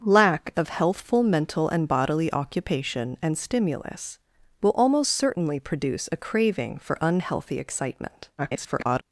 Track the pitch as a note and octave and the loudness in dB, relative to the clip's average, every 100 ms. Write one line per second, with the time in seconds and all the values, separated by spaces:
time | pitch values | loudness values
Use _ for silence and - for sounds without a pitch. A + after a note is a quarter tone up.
0 | G#3+ G#3 G3+ D3 - - D#3+ - F3 G3 | 8 8 8 2 -2 -4 -2 2 0 0
1 | - A#3+ A#3 E3 D#3 - D#3 E3+ D3+ C3+ | 0 2 4 2 0 0 0 0 2 2
2 | C3+ D#3 E3 C#3+ C#3+ F3 - C#3+ C#3 B2+ | 2 0 0 -2 -2 -6 -2 -4 -2 -6
3 | A#2 C3 D#3+ D#3 - B3 F#3+ C3+ - - | -6 -4 -2 -2 -2 0 0 -2 -8 -12
4 | - - _ _ - _ G3+ - B3+ D4 | -14 -16 _ _ -20 _ 0 4 4 4
5 | C#4 - C#4 - D#3+ C#3+ - D3 C#3 D3+ | 2 0 0 0 -2 -2 -4 -4 -2 -4
6 | - E3 - A3 A3+ F3+ B2+ - - - | -6 -8 -4 0 0 0 -6 -10 -6 0
7 | D#3+ F3+ - - - C3 - - C3+ - | 2 0 0 -6 -4 -8 -6 -6 -6 -6
8 | - _ - - D3 - - C3+ B2 B2+ | -12 _ -20 -8 -6 -6 -4 -4 0 -2
9 | - | -2